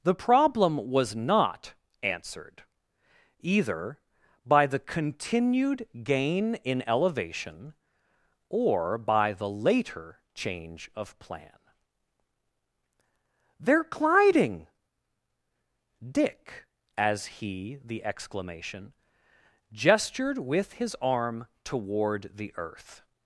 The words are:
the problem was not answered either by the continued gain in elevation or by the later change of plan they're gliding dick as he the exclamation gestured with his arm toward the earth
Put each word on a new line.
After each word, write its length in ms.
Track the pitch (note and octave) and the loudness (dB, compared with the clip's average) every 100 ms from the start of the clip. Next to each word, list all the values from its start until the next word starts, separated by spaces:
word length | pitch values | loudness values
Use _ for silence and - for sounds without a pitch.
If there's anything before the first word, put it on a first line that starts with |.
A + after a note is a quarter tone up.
the 120 | F3 | 0
problem 720 | F#3 - B3 D4+ A#3 F3+ D3 A2 | 0 6 6 6 4 2 2 0
was 260 | C3 A#2+ | 0 0
not 600 | G#2+ A#2+ G#3+ A2+ E2 - - _ _ | -2 2 2 2 -2 -18 -20 _ _
answered 640 | G2+ F2 - - - - _ _ _ _ _ _ _ _ | -6 -6 -8 -14 -16 -20 _ _ _ _ _ _ _ _
either 600 | E3 G#3 B2+ E2 G2 C#3+ _ _ _ _ | 0 2 2 -4 -6 -12 _ _ _ _
by 220 | B2 D3 | 4 4
the 140 | C#3+ C3+ | 6 0
continued 1080 | - E3+ D3+ - - A#3 A#3+ B3+ C#4 C#4 A3+ A#2+ | -4 -4 -4 -6 -2 0 2 2 0 -4 -8 -10
gain 540 | A2+ C3+ C#3 F3+ A3 | -2 0 2 0 -2
in 280 | A#3 B2+ B2+ A2+ | -2 -2 -4 0
elevation 880 | A#2 F3+ C3 E2+ - - D#2 C#3 - _ _ _ _ _ _ _ | 2 2 0 -6 -8 -12 -12 -18 -20 _ _ _ _ _ _ _
or 480 | G#3 A#3 G2 E2+ A2+ | 0 2 2 0 -2
by 360 | A2 G#2+ G#2 | 2 2 2
the 160 | F#2 G2+ | -2 -6
later 720 | G#2 C3 G#3+ - - D#2+ - _ | 0 2 2 0 -10 -16 -20 _
change 560 | - G#2+ F2+ E2 E2+ - | -8 -6 -6 -10 -14 -14
of 220 | - G#2 _ | -12 -12 _
plan 400 | - D#2+ D2+ _ _ _ _ _ _ _ _ _ _ _ _ _ _ _ _ _ _ _ _ _ | -14 -14 -14 _ _ _ _ _ _ _ _ _ _ _ _ _ _ _ _ _ _ _ _ _
they're 240 | F3 D#4 | 2 2
gliding 840 | D#4+ - D#4 F#4 G4+ E4 C#3 F2 D#2 _ _ _ _ _ _ _ _ _ _ _ _ _ | 2 0 4 6 6 6 2 -2 -14 _ _ _ _ _ _ _ _ _ _ _ _ _
dick 640 | A#2 G3+ D4+ - - - _ _ _ - | -6 0 0 -2 -20 -20 _ _ _ 0
as 400 | G#2+ G#2 - - | 0 0 -6 -10
he 380 | G#2+ F#2 G2+ C#3 | -8 -8 -10 -14
the 180 | A#2+ A2+ | -10 -8
exclamation 880 | G#2 - - G2+ F2+ E2 - G2+ G2+ _ _ _ _ _ _ _ _ | -6 -8 -10 -10 -10 -12 -12 -14 -16 _ _ _ _ _ _ _ _
gestured 680 | G#2+ C#3 G#3+ - - C4+ C4+ | 2 4 4 2 -4 -4 -4
with 340 | C3 D#3+ G3 | -2 -2 -2
his 220 | - A#3 | -6 -8
arm 520 | - C3 B2 A#2 A#2 A#2+ _ | -4 -2 0 -2 -6 -12 _
toward 720 | - C3+ G2 G#2 G#2+ G#2 G2 | -8 -6 -4 -2 0 -2 -8
the 180 | G2+ G#2+ | -12 -12
earth 480 | - E2+ - - - _ _ | -10 -10 -12 -20 -20 _ _